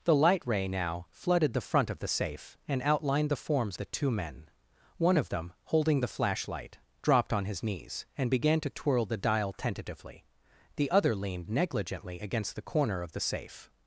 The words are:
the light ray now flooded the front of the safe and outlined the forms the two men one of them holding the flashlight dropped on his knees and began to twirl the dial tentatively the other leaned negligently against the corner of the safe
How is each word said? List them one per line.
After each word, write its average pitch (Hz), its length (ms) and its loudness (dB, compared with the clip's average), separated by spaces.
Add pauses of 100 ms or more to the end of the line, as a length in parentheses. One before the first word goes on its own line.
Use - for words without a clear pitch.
the 160 120 6
light 165 320 4
ray 98 200 2
now 87 440 -2
flooded 165 420 2
the 131 80 0
front 127 300 0
of 87 80 -6
the 98 80 -6
safe - 500 -4 (100)
and 131 140 0
outlined 147 480 0
the 139 60 2
forms 123 420 -2
the 101 80 -4
two - 240 -2
men 80 400 -4 (480)
one 175 180 4
of 127 140 2
them 87 240 -4 (100)
holding 151 380 2
the 120 120 -4
flashlight 95 640 -2 (220)
dropped 131 320 4
on 98 140 0
his 101 180 -4
knees 90 420 -6 (120)
and 127 120 -2
began 147 300 2
to 131 100 -4
twirl 123 360 0
the 104 100 -4
dial 104 380 0
tentatively - 720 -6 (500)
the 147 140 0
other 160 260 4
leaned 92 320 -4
negligently 104 720 -2
against 107 340 -4
the - 140 -10
corner 110 340 0
of 82 120 -8
the - 80 -4
safe - 480 -8 (160)